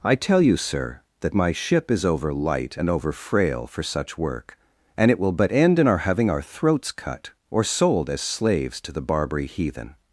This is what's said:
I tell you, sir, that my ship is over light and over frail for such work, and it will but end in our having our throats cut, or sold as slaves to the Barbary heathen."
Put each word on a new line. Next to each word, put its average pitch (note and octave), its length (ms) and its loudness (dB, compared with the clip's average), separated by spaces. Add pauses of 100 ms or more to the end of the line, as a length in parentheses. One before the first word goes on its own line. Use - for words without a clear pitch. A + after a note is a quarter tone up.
I A#2+ 120 4
tell F#3 260 2
you, A#2 160 6
sir, B1+ 440 -6 (180)
that - 160 -4
my F2+ 160 4
ship - 400 0
is F#2+ 120 0
over D#2 300 0
light C#2+ 420 -4
and E2+ 140 -2
over D#2 220 -2
frail C#2 560 -2
for - 160 -10
such - 340 -6
work, C#2 400 -6 (400)
and A2+ 140 4
it G#2+ 80 2
will F#2+ 140 0
but F2 180 2
end E3 260 4
in D3+ 120 4
our F#2 100 4
having G2 320 2
our C#2+ 120 0
throats - 500 -2
cut, - 380 -10 (200)
or G#2+ 140 2
sold G#2 440 2
as C#2+ 120 -4
slaves D#2+ 600 -2
to - 120 -14
the D2+ 80 -4
Barbary D2 460 -2
heathen." B1+ 480 -6 (180)